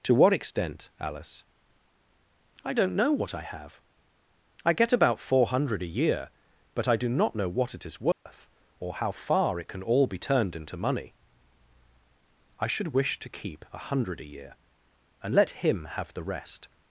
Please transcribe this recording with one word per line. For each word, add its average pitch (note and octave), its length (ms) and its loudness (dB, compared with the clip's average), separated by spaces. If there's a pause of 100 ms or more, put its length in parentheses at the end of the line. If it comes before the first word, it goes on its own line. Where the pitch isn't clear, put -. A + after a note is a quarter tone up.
"To B2 120 4
what F3 180 8
extent, F2 560 -4 (100)
Alice?" D2+ 440 -8 (1200)
"I C#4 80 -4
don't F#3+ 220 0
know B3 180 4
what E3+ 220 -2
I D#2+ 60 -6
have. D#2 380 -12 (880)
I E3+ 80 6
get A3+ 180 2
about D3+ 280 4
four C3 260 4
hundred A#2+ 380 -2
a F2 80 -6
year, E2+ 400 0 (420)
but A2+ 140 0
I A#2+ 80 6
do A2+ 120 -2
not B2 280 0
know G2+ 120 0
what A#2 280 -2
it - 100 -10
is - 160 -10
worth, - 460 -4 (320)
or F2+ 160 -6
how A2 160 -2
far C#3+ 480 0
it E2+ 80 -10
can F#2+ 160 -10
all A#2+ 240 4
be G2 100 -6
turned G#2+ 380 0
into D#2+ 200 -8
money. G2 380 -4 (1500)
I A2 60 0
should D3+ 280 2
wish C3+ 260 2
to - 100 -10
keep - 420 -10
a - 60 -12
hundred G2+ 440 -2
a D2+ 60 -12
year C#2 280 -14 (680)
and G#2 140 -2
let - 260 2
him G#2+ 240 0
have - 300 -8
the E2+ 80 -6
rest." - 440 -8 (220)